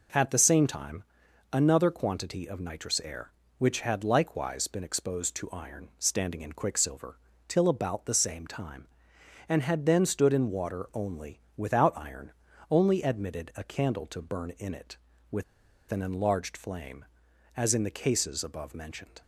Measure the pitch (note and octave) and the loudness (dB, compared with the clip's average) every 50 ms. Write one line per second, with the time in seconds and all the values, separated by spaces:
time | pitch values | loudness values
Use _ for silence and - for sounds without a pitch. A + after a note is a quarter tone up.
0 | _ _ - C#3+ C3+ C#3 - B2+ - - E3 D#3+ D3+ C3 - D2+ C#2 C#2+ D2+ F2+ | _ _ 2 2 2 4 4 4 6 6 8 6 6 4 2 -6 -10 -10 -12 -12
1 | - _ _ _ _ _ _ _ _ _ - C3+ D3 D3+ D#3+ E3 F3 F3 E3+ - | -14 _ _ _ _ _ _ _ _ _ 2 4 6 6 8 6 6 4 2 0
2 | - G#2 F#2+ F2+ F#2+ E2+ - F#2+ E2+ D#2+ G2 F#2 F2+ E2+ D#2+ D#2 - D2+ - - | -2 -2 -2 -2 -6 -8 -8 -8 -8 -8 -8 -8 -8 -8 -8 -10 -6 -4 -4 -4
3 | - - C2 A#1+ - - _ _ _ _ _ _ B2+ B2+ - - - A#2+ A2 G2 | -4 -6 -10 -10 -12 -14 _ _ _ _ _ _ 2 2 2 2 -2 -2 -2 0
4 | G#2 G#2+ A#2 C#3 E3 - - D2 C#2 B1+ C2 C2+ - - - G2 F2+ - - - | 2 4 4 4 4 2 -4 -6 -6 -6 -4 -6 -6 -6 -4 -8 -6 -4 -6 -6
5 | _ F#2 F2+ F2 F2 - - - - - - F2 D#2 C#2 C#2 C#2+ D2 - _ _ | _ -4 -4 -4 -4 -4 -6 -6 -10 -8 -10 -10 -10 -12 -14 -16 -18 -18 _ _
6 | - - - G2+ F#2+ F#2 E2 D#2+ D2+ D#2 D#2 - - G2+ - - - - C2+ C2 | -2 0 0 0 -2 -2 -4 -6 -10 -12 -8 -4 -4 -2 0 0 -2 -2 -2 -12
7 | - C2 - _ _ _ _ _ _ - - F3 F3 F3+ D3 A2 G2+ F2+ F#2 - | -14 -16 -16 _ _ _ _ _ _ 0 2 4 4 4 2 2 -2 -4 -4 -6
8 | _ - A#2 - - F#2 D#2+ E2 E2+ E2 - - G2 D#2 C#2 C2 - _ _ _ | _ -2 0 0 0 0 -4 -10 -12 -12 -10 -12 -12 -12 -12 -16 -18 _ _ _
9 | _ _ _ - - - - - - - D#3+ D#3 C3 D3 E3+ D#3 C#3+ D#3+ E3 F3 | _ _ _ -20 -20 -20 -20 -20 -4 0 0 0 2 0 -2 2 4 4 6 6
10 | F#3+ F3 - - C#3+ C#3 C3+ C3+ B2+ A2+ F#2 F#2+ F2+ E2+ F2+ F2+ F#2 - - A#2 | 4 2 4 4 4 6 6 4 2 2 0 -2 -4 -4 -4 -8 -8 -8 -6 -6
11 | G#2 G2+ F2 D2+ D2+ D2 - _ _ _ _ - G#2+ G#2 A#2+ A#2+ C#3 - - - | -4 -4 -6 -8 -10 -12 -14 _ _ _ _ -6 -2 2 4 6 4 4 2 -2
12 | D2 C#2+ B1+ C2 C#2+ - _ _ _ _ _ - - _ D3+ E3 F#3+ G3 F#3+ F#3 | -12 -12 -14 -14 -16 -18 _ _ _ _ _ -20 -4 _ 4 6 6 6 4 2
13 | - C#3 A#2+ G#2 G2+ F2+ - E2+ D#2+ - - - G2 - - - C#3 C3+ A2 - | 2 0 0 0 -4 -4 -4 -8 -10 -10 -12 -12 -12 -6 -2 0 0 0 0 -2
14 | D#2 - - F2+ E2 E2+ G2 F2+ E2+ E2+ F2 - G#2 G2 E2 C#2+ - _ - _ | -6 -8 -10 -10 -6 -6 -6 -4 -4 -6 -8 -8 -8 -8 -8 -8 -12 _ -20 _
15 | _ _ _ _ _ _ - G#2 - _ _ _ _ _ _ _ _ _ G#2+ G2 | _ _ _ _ _ _ -6 -6 -6 _ _ _ _ _ _ _ _ _ -4 -4
16 | F#2+ F#2 F#2 F#2 G#2 G#2 G2 F#2 - - - - - G2+ F#2+ F2 D2+ C2 C2 C2+ | -2 -4 -2 0 2 2 2 2 -2 -8 -14 -12 -10 -10 -10 -10 -10 -12 -16 -16
17 | - _ _ _ _ _ _ _ _ _ - - A#2+ A2 A#2 A2+ G#2+ G2+ - - | -18 _ _ _ _ _ _ _ _ _ -4 -2 0 2 2 2 0 -2 -4 -2
18 | - C#3 A#2+ - - - C2+ - - D#2 D#2 D#2+ D2 C#2 - E2 D#2 D#2 - - | 0 0 0 0 -2 -4 -6 -8 -8 -8 -8 -10 -12 -10 -12 -14 -14 -12 -14 -16
19 | - _ _ - _ | -18 _ _ -20 _